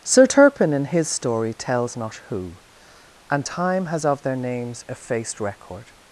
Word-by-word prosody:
Sir 260 Hz, 0 st, +8 dB
Turpin 265 Hz, -, +6 dB
in 140 Hz, 0 st, 0 dB
his 165 Hz, 0 st, 0 dB
story 115 Hz, -7 st, -2 dB
tells 120 Hz, 0 st, -3 dB
not 110 Hz, -2 st, -9 dB
who, 90 Hz, -1 st, -9 dB, 0.7 s
And 140 Hz, -2 st, -1 dB
Time 185 Hz, +3 st, -2 dB
has 160 Hz, -1 st, -4 dB
of 140 Hz, -1 st, +1 dB
their 135 Hz, -1 st, -3 dB
names 120 Hz, -1 st, -6 dB
effaced 115 Hz, -3 st, -6 dB
record. 100 Hz, -2 st, -10 dB
130 Hz, 155 wpm, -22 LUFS, 120-170 Hz, 0.7 s, Sir